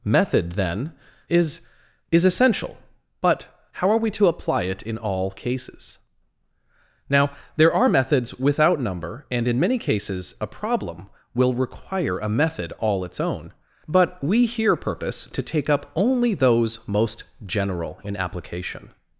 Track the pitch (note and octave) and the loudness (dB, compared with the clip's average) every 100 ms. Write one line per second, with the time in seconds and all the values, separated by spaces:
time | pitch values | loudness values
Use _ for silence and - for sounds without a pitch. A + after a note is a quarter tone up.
0 | G#2 C#3 G3 A#2+ E2+ F2+ F#2 F2+ D3+ - | 2 2 4 0 0 -2 -2 -2 -6 -10
1 | - _ _ E3+ D#3+ - - _ _ _ | -20 _ _ 2 2 -2 -10 _ _ _
2 | _ E3+ F3+ - B3+ - - - - _ | _ 4 4 4 4 2 -6 -12 -20 _
3 | _ _ F3 - - _ _ - F#3+ A3+ | _ _ 0 0 -4 _ _ -2 0 2
4 | A3 - F#3+ D#3+ - C3 F#2 - A2 A2 | 0 4 2 2 -2 0 0 -4 -6 -4
5 | G#2+ F#2+ F#2+ - B2 B2+ - - - - | -2 -2 -2 -4 -4 -4 -6 -12 -16 -16
6 | _ _ _ _ _ _ _ _ _ _ | _ _ _ _ _ _ _ _ _ _
7 | _ C#3+ C#3+ - - - D#3+ E3+ B3 D#3+ | _ 2 2 -2 -12 2 4 6 4 2
8 | B2+ C3+ A#2+ - C3+ C#3+ D#3 D3+ A2 F2+ | 2 0 0 0 0 4 2 2 -2 -4
9 | E2 A#2 - B2 A#2+ A#2+ F3+ B3 - G#2+ | -6 -10 -6 -2 0 2 2 0 0 -2
10 | - F#2 F#2 - G#2+ - G#3+ A#3+ F2+ E2+ | 0 -4 -6 -6 -8 -6 -4 -2 -4 -10
11 | G2 _ _ A#2+ B2+ B2 C3 - - F#3+ | -16 _ _ 0 0 2 -4 -6 -8 -4
12 | B2+ F2+ G#2+ A2 D#3+ - E2+ - A2 G2 | -2 -2 -2 0 0 -2 -10 -4 -2 -2
13 | F2+ - E3+ G2 D#2+ _ _ _ - F3 | -2 -4 -4 -4 -10 _ _ _ -2 2
14 | F3+ - C#3+ A3+ B3 - A3 F3 - F2 | 2 -2 0 2 2 2 0 0 -2 -4
15 | E2 - - - - D#3 C#3+ C#3+ - - | -4 -4 -4 -6 -2 -2 0 -2 0 0
16 | A3+ B3+ A#3+ F3 C3 A#2 A2+ - - G2+ | 0 2 0 2 4 4 2 -2 -2 0
17 | A2+ - - _ F#2+ G#2 G2 F2+ D#2+ - | 0 -2 -12 _ -6 -2 -2 -4 -6 -8
18 | G2+ G2 F2+ F2+ - F2+ F#2 - - _ | -8 -4 -4 -6 -8 -8 -8 -10 -16 _
19 | _ | _